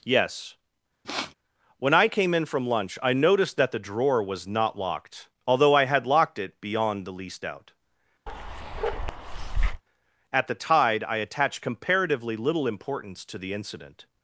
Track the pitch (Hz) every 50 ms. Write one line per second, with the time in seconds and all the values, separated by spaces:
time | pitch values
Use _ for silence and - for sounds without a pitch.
0 | _ 117 127 117 95 82 - - - - - _ _ _ _ _ _ _ _ _
1 | _ - - - - - _ _ _ _ _ _ _ _ _ _ 127 139 151 170
2 | 208 226 - 214 190 180 170 165 156 - - 135 127 123 120 110 98 90 - -
3 | - 127 127 131 147 175 196 196 185 - - - 135 - - 110 98 101 101 113
4 | 131 143 131 117 101 95 98 90 87 95 104 110 110 107 - 101 95 90 82 73
5 | _ - - - - _ _ _ _ - 127 127 147 147 143 143 135 127 143 135
6 | 120 123 139 156 160 - _ 110 98 92 _ _ - 104 107 110 110 110 104 101
7 | 92 95 92 90 95 90 - - - 82 73 71 _ - _ _ _ _ _ _
8 | _ _ _ _ _ - - - - - - - - - - - - - - -
9 | - - - - - - - - - - - - - - - - _ _ _ _
10 | _ _ _ _ _ _ - 131 127 - 120 - - - 165 156 135 117 110 110
11 | 107 80 113 110 107 - - 147 143 131 - - - 127 117 _ - - 185 190
12 | 185 165 147 120 117 117 113 107 113 143 165 165 139 120 107 92 - - 135 127
13 | - 101 90 - - - - 95 92 95 98 104 104 - - 78 76 71 71 -
14 | - _ _ _